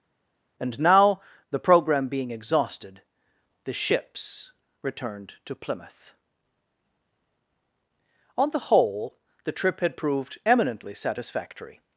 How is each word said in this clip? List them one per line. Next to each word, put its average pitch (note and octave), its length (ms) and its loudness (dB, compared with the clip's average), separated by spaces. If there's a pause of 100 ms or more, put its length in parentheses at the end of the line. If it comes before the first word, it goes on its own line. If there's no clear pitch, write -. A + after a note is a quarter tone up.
(600)
And B2 200 -6
now, F#3+ 400 6 (300)
the C3+ 100 -2
program D3+ 480 4
being C3 220 -4
exhausted, A2+ 720 -2 (600)
the C3 100 -8
ships - 760 -4 (300)
returned G#2+ 520 -8 (120)
to C3 100 -8
Plymouth. - 580 -12 (2250)
On C#4+ 140 2
the D4+ 160 -4
whole, A2+ 500 2 (280)
the D#3 80 -4
trip - 280 -2
had F3 160 0
proved C#3 480 -4
eminently C3+ 500 0
satisfactory. - 840 -6 (160)